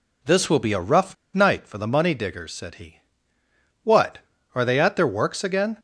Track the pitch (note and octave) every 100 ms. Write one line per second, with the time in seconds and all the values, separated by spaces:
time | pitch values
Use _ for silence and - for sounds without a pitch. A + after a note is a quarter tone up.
0 | _ _ - F#3 - D3 A2 G2 F2+ E3
1 | F#3 - _ F#3+ G3 G#2 - G#2 A2 C#3+
2 | F3 C3 G2+ F2 D#2+ - F2+ - E2 _
3 | _ _ _ _ _ _ _ _ A3 G#3+
4 | - - _ _ _ B2+ A#2+ B2+ E3+ -
5 | D3+ G2 D#3 - G3 F#3+ G#3 A3